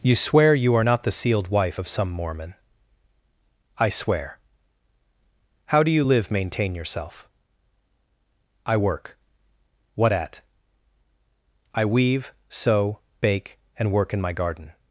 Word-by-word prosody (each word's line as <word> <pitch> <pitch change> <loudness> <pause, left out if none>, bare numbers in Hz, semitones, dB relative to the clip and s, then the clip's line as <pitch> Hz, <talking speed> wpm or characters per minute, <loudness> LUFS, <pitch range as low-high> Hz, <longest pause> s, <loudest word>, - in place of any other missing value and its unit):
"You 125 -1 +4
swear 155 +5 +6
you 125 -3 +2
are 115 -1 +3
not 120 +1 +1
the - - -1
sealed 105 -6 +3
wife 95 -3 -1
of 90 - -7
some 90 +4 +2
Mormon?" 85 0 -9 1.3
"I - - +3
swear." - - 0 1.3
"How 150 0 +4
do 160 - +2
you 155 -2 +3
live 125 -7 +1
maintain 95 -1 -3
yourself?" 80 -2 -4 1.4
"I 110 - +1
work." 100 -6 -3 0.8
"What - - +2
at?" - - -5 1.3
"I 110 -1 0
weave, 125 +4 0
sew, 105 -2 +1 0.2
bake, 100 -4 -2 0.2
and 105 -3 -1
work 100 0 -1
in 100 - -2
my 90 -1 -4
garden." 85 -2 -6
105 Hz, 130 wpm, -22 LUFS, 90-120 Hz, 1.4 s, swear